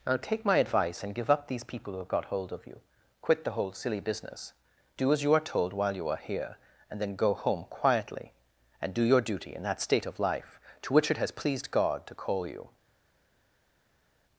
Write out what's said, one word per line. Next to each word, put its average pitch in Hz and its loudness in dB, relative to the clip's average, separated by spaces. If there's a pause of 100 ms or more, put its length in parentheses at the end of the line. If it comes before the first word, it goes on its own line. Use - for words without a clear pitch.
Now, 127 2
take 220 -4
my 196 4
advice 98 2
and 104 -6
give 113 -2
up 147 4
these 120 -4
people 110 -8
who 95 -4
have 90 -8
got 87 0
hold 95 -4
of 87 -10
you, - -16 (420)
quit 156 2
the 123 2
whole 101 -2
silly 107 -4
business, - -6 (440)
do 131 4
as 143 2
you 143 6
are 156 4
told 92 0
while 101 0
you 87 -4
are 78 -2
here, - -6 (320)
and 104 -8
then 101 -2
go 104 4
home 92 -2
quietly - 0 (500)
and 92 -4
do 117 2
your 127 6
duty 101 -6
in - -10
that 98 -2
state - 2
of - -8
life 92 -2 (220)
to - -4
which 151 6
it 151 2
has 110 0
pleased! - -4
God 82 0
to - -14
call 95 -4
you." 50 -10 (1700)